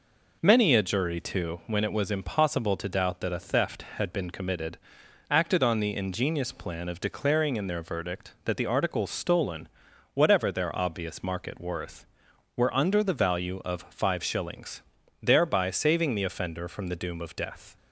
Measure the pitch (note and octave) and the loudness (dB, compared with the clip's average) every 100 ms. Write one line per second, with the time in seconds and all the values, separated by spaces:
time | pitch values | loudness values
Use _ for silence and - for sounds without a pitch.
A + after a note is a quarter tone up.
0 | _ _ _ _ E3 B3 G3 A#2+ F#2+ G2+ | _ _ _ _ 6 8 8 6 4 2
1 | F2 E2+ - F#2+ E2+ F2 - G#2 G#2 G#2 | 2 -2 -2 -2 -2 -4 -2 0 0 0
2 | G2 G2 - - D#3 C#3+ G#2+ G2 G2 F#2+ | 0 -2 0 2 2 2 0 0 0 0
3 | F#2 F#2 F#2 F2 - B2 G2 - - - | 0 0 -4 -4 0 0 0 -4 -12 -4
4 | G2 G#2 F2+ - F#2 F2 D#2+ - - - | -2 -2 -6 -6 -4 -2 -4 -8 -20 -20
5 | - - _ D3 E3+ F3 B2+ A2+ G#2 G2 | -20 -20 _ 0 2 2 4 2 0 -2
6 | G2 G#2 C#3 D#3+ B2+ - G2 E2 F2 F2 | -4 -2 -2 0 -4 -6 -8 -6 -6 -4
7 | B2 - C#3+ D#3 D3+ A#2 G2 F2 D#2+ E2+ | -6 -2 0 2 0 -2 -2 -4 -4 -6
8 | F2 F#2 - _ - G#2 A2 B2 D#3+ B2 | -4 -8 -12 _ -4 -2 0 0 0 -2
9 | G2 - - F3 A2+ D#2+ - _ - - | -4 -4 0 0 0 -6 -12 _ -20 -20
10 | _ - D3+ F#3+ G#2 F#2 F2 - F2+ E2+ | _ 2 4 4 2 0 -2 0 -2 -2
11 | E2 - F#2+ F2+ - - F2 E2 D2+ - | -8 -6 -4 -4 -6 -8 -6 -4 -6 -14
12 | - _ _ _ _ - B2 C3 E3 G#3 | -20 _ _ _ _ -2 0 2 2 2
13 | G3 C3+ F#2+ F2+ F2+ F#2+ - F2+ - - | 0 2 2 2 -2 -4 -4 -6 -6 -2
14 | G2 F2+ - G2+ E2+ F2 - - _ _ | 0 0 -2 -4 -4 -10 -14 -16 _ _
15 | _ _ G#2 C#3 E3+ G2 F#2 - D3+ E3 | _ _ 4 4 4 2 0 0 0 2
16 | E3 G#2+ F#2+ - F2 E2 F2 - F#2 E2+ | 0 0 -2 -2 -6 -4 -6 -6 -4 -4
17 | F2+ E2+ E2 - F2+ - - - _ | -4 -6 -8 -6 -8 -8 -20 -20 _